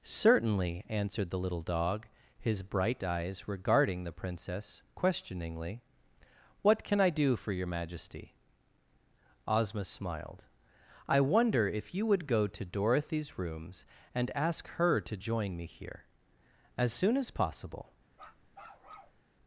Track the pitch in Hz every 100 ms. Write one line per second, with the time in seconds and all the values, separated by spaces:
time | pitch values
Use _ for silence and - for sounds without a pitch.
0 | - - 214 254 113 101 90 85 - 110
1 | 101 - 90 92 90 85 82 82 85 107
2 | - - - - 117 104 92 98 98 127
3 | 92 87 85 98 - 98 101 120 135 90
4 | 90 - 92 87 - 92 - - _ -
5 | 185 175 - 90 82 82 82 117 _ _
6 | _ _ - - - _ 202 214 - 202
7 | 190 151 143 120 - 92 90 85 82 85
8 | - 80 - _ _ _ _ _ _ _
9 | _ _ _ _ - 110 107 104 95 -
10 | 95 80 - 87 - _ _ _ - -
11 | - 139 139 202 240 139 101 101 - 185
12 | 220 196 156 113 104 - 90 101 104 135
13 | 147 156 147 - 87 80 82 95 - -
14 | - 123 123 - 156 165 - - 175 123
15 | - 98 113 113 101 87 85 - - -
16 | - _ _ _ _ _ _ - 123 -
17 | 196 262 254 - 85 - 80 82 - _
18 | _ _ - - _ - - - - -
19 | - _ _ _